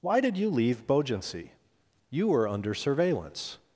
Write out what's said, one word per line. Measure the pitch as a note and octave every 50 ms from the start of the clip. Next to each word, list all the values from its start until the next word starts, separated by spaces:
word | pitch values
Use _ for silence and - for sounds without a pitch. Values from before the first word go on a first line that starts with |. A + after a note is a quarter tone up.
"Why | - F3 G#3 B3+
did | C4 B3+ G3
you | F#3 G#3 A3
leave | F3 A#2+ A2+ A#2+ B2 A2+ -
Beaugency | - C#3 D3 D3 C3 A2+ F#2+ F#2 - - E2+ - - - _ _ _ _ _ _ _ _ _ _ _
you | B2+ D#3 G#3
were | A3 E3+ A#2+ A2
under | G2+ G2+ G2+ G2 G#2+ G#2
surveillance?" | - - C#3+ C#3 D3 F3 F3+ D#3+ G2 E2 D2+ - - - - - - _ _ _